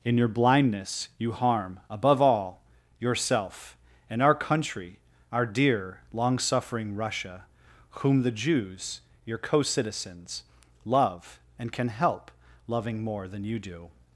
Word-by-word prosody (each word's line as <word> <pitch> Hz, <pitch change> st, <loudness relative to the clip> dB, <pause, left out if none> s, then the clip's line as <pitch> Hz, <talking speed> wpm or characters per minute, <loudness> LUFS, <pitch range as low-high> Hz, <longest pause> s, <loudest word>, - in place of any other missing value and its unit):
In 120 Hz, 0 st, +2 dB
your 120 Hz, 0 st, +5 dB
blindness 120 Hz, -4 st, +3 dB
you 115 Hz, +1 st, -2 dB
harm, 110 Hz, -6 st, 0 dB
above 135 Hz, +6 st, +4 dB
all, 100 Hz, -9 st, +3 dB, 0.4 s
yourself 65 Hz, -, -1 dB, 0.3 s
and 115 Hz, +3 st, -3 dB
our 145 Hz, +2 st, +8 dB
country, 150 Hz, -, -3 dB, 0.3 s
our 120 Hz, -, +1 dB
dear, 110 Hz, -5 st, +1 dB
long 125 Hz, +3 st, +1 dB
suffering 115 Hz, -5 st, -1 dB
Russia, 100 Hz, -4 st, -5 dB, 0.5 s
whom 135 Hz, -2 st, +2 dB
the 125 Hz, -, +1 dB
Jews, 105 Hz, -, -2 dB, 0.2 s
your 115 Hz, 0 st, -6 dB
co 150 Hz, +5 st, +2 dB
citizens, 95 Hz, -, -3 dB, 0.4 s
love 60 Hz, -, +1 dB, 0.2 s
and 115 Hz, -, -7 dB
can 120 Hz, +1 st, -2 dB
help 110 Hz, -, -1 dB, 0.4 s
loving 115 Hz, -1 st, -4 dB
more 105 Hz, -4 st, -6 dB
than 100 Hz, +1 st, -10 dB
you 115 Hz, +2 st, -4 dB
do. 85 Hz, -4 st, -14 dB
115 Hz, 130 wpm, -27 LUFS, 100-125 Hz, 0.5 s, our